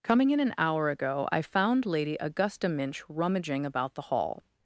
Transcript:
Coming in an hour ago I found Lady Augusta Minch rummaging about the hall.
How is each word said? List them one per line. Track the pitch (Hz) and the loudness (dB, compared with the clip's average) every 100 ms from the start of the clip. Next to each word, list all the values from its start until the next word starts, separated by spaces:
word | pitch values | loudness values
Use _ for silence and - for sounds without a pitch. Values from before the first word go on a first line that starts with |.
Coming | - 233 269 | 4 4 4
in | 294 | 2
an | 262 - | 0 0
hour | 160 160 151 | 0 2 0
ago | 143 135 139 - | 0 -2 -2 0
I | 160 | -2
found | 156 196 202 254 | 0 0 2 2
Lady | 233 160 151 151 | 2 0 -2 -4
Augusta | 156 156 202 - 185 | -4 0 -2 0 -2
Minch | 151 135 - - | 0 -4 -6 -8
rummaging | 151 175 190 156 139 143 | -2 0 0 -2 -4 -2
about | 127 131 | -4 -4
the | - | -6
hall. | - 123 76 - _ _ | -2 -2 -2 -6 _ _